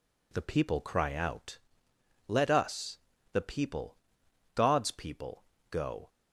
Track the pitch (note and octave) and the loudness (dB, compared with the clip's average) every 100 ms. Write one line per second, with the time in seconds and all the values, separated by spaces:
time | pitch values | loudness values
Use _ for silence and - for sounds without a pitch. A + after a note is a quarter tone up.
0 | _ _ _ - - D3 D#3 D2 - F2+ | _ _ _ -8 0 0 2 0 0 0
1 | D2 C#2+ E2+ A1+ - - _ _ _ _ | 0 0 -2 -4 -12 -18 _ _ _ _
2 | _ _ - A2+ C#3+ D3+ - - - - | _ _ -2 2 4 4 2 -6 -10 -12
3 | _ _ _ - - - C#3 D#2 B1 _ | _ _ _ -2 -2 -4 -4 -4 -8 _
4 | _ _ _ _ _ - A#2+ D3+ - - | _ _ _ _ _ 2 4 4 0 -8
5 | D#2 - C2+ - _ _ _ E2 C2+ G#1+ | -10 -8 -10 -10 _ _ _ -4 -4 -6
6 | G1+ _ _ | -12 _ _